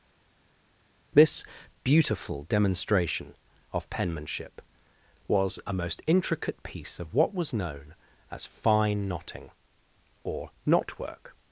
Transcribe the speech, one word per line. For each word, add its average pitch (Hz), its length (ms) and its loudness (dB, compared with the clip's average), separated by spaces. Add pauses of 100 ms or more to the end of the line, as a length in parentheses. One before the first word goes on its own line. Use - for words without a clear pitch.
(1120)
This 151 300 6 (400)
"beautiful 120 640 2
demonstration" 95 840 2 (380)
of - 160 -4
penmanship - 720 -6 (680)
was 98 360 2
a 95 80 -6
most 87 360 -4
intricate - 560 0
piece - 340 -10
of 82 160 -8
what 143 180 2
was 180 220 -4
known 76 400 -4 (380)
as - 160 -6
fine 104 640 2
knotting, 73 420 -8 (720)
or 76 300 -6 (140)
knotwork. - 680 -2 (160)